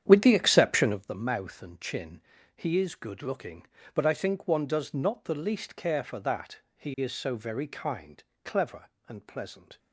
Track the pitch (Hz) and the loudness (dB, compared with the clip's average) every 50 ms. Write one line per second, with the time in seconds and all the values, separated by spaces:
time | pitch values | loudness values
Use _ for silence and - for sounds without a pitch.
0 | _ - 196 202 - 254 220 - - - - 175 135 - - - 143 110 101 98 | _ 10 8 10 10 6 6 6 4 6 8 8 6 6 4 2 2 2 2 -2
1 | - - 104 92 113 127 123 101 98 98 - - - 87 87 82 - - - 113 | -6 -10 -10 -6 -4 -4 -4 -4 -6 -10 -14 -16 -18 -18 -16 -12 -10 -8 -8 -8
2 | 82 80 82 - _ _ _ - _ _ _ - - 165 165 185 190 175 - _ | -10 -10 -16 -20 _ _ _ -20 _ _ _ -6 -4 -2 0 0 0 -2 -6 _
3 | - 113 101 98 147 131 131 - - 95 80 82 - _ _ - - - _ - | -10 -12 -10 -8 -8 -8 -8 -8 -10 -14 -14 -14 -20 _ _ -20 -20 -4 _ 0
4 | 139 156 156 - - 190 196 190 - - 165 151 147 135 156 156 139 - - 139 | 2 2 0 2 0 -2 -2 -2 0 0 0 0 0 -2 -2 -4 -4 -4 -6 -2
5 | 139 196 247 - _ - 160 147 160 202 220 - - - - - - 170 156 143 | 0 -2 -2 -2 _ -6 -6 -4 -2 -4 -4 -6 -8 -14 -16 -6 -4 -2 -2 -2
6 | 123 - - 104 98 135 120 92 - - - - _ _ _ _ - 151 135 - | -4 -6 -12 -4 -2 -2 -2 -2 -6 -14 -20 -20 _ _ _ _ -10 -10 -6 -4
7 | 135 120 - - - 139 127 110 110 117 110 123 151 135 - - - 156 127 90 | -6 -6 -6 -6 -6 -6 -6 -4 -6 -6 -6 -6 -6 -8 -10 -8 -6 -6 -6 -6
8 | 73 73 73 - _ _ _ _ _ - - 202 175 - - 95 - _ _ _ | -10 -18 -20 -20 _ _ _ _ _ -4 -2 -2 -2 -2 -6 -18 -20 _ _ _
9 | _ - 117 101 - - - 135 104 95 - 95 87 _ - _ _ _ | _ -16 -16 -16 -16 -12 -10 -10 -10 -10 -14 -20 -20 _ -20 _ _ _